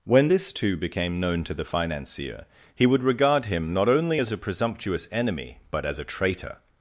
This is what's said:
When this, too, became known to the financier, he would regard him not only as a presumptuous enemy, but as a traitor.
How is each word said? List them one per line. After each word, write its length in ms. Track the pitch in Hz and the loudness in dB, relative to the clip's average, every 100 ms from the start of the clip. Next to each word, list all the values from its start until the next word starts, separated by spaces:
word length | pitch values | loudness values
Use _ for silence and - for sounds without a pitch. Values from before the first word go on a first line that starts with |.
When 260 | - 123 147 | 6 6 6
this, 260 | 185 - | 2 0
too, 240 | - 107 87 | -2 -2 -2
became 420 | 85 95 87 87 | -4 -2 -2 0
known 240 | 90 85 | 0 0
to 100 | 80 | -2
the 120 | 78 | -6
financier, 800 | 76 85 85 73 67 - 67 53 - _ _ | -4 -2 -2 -4 -6 -6 -6 -10 -16 _ _
he 120 | _ | _
would 180 | 123 135 | 4 4
regard 440 | 127 123 139 143 107 | 2 2 4 2 0
him 260 | 85 80 | -2 0
not 160 | 92 107 | 2 4
only 320 | 139 165 156 | 4 2 0
as 120 | 113 | -2
a 60 | 101 | -4
presumptuous 720 | - 92 117 107 101 82 - | -4 -2 -4 -4 -4 -4 -2
enemy, 460 | 110 120 78 60 - _ | -2 -2 -4 -8 -16 _
but 160 | 76 71 | -6 -4
as 120 | 71 | -6
a 60 | |
traitor. 540 | 73 - 95 95 - - _ _ | -10 -2 -2 -2 -10 -16 _ _